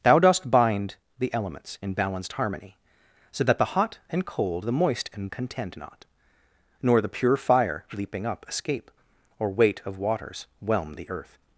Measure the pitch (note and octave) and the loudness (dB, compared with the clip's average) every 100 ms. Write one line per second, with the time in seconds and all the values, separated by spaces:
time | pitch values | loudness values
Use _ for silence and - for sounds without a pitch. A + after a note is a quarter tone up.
0 | B2 D3+ F#3 F3+ B2 B2 A#2 G2+ G2 - | 8 8 6 4 2 4 4 0 -4 -10
1 | _ _ B2+ A#2 F#2+ D2 - - G2 F#2+ | _ _ -4 -2 -4 -8 -16 -10 -6 -2
2 | F#2+ F#2+ F#2 - A2 F2 F#2+ _ _ _ | -2 -2 -6 -4 -4 -4 -12 _ _ _
3 | _ _ _ - C3 - A2+ F#3 A3 - | _ _ _ -2 0 2 2 2 -2 -4
4 | _ E3+ - - G2 F2 G#2 C3 F3 A#2 | _ -6 -4 -4 -2 -2 -2 0 0 -2
5 | - - G2 - B2 - G2 D#2+ D2 _ | -6 -8 -8 -8 -8 -8 -10 -10 -16 _
6 | - _ _ _ _ _ _ _ B2 A#2 | -20 _ _ _ _ _ _ _ 4 4
7 | G#2 - B2 C3+ - B2+ G#2 D2+ _ G2+ | 2 0 2 2 4 4 4 -4 _ -8
8 | G2+ G2 A2 G2 - - - C#3 - _ | -6 -6 -6 -8 -10 -8 -4 -6 -8 _
9 | _ _ _ _ G#2+ G2 A2 - G2+ F#2+ | _ _ _ _ -4 4 4 4 -10 -4
10 | G2+ A2 - - - _ G#2 G#2+ D#2 D2+ | -4 -4 -6 -14 -18 _ 0 0 0 -10
11 | E2+ F2+ - _ _ | -10 -10 -10 _ _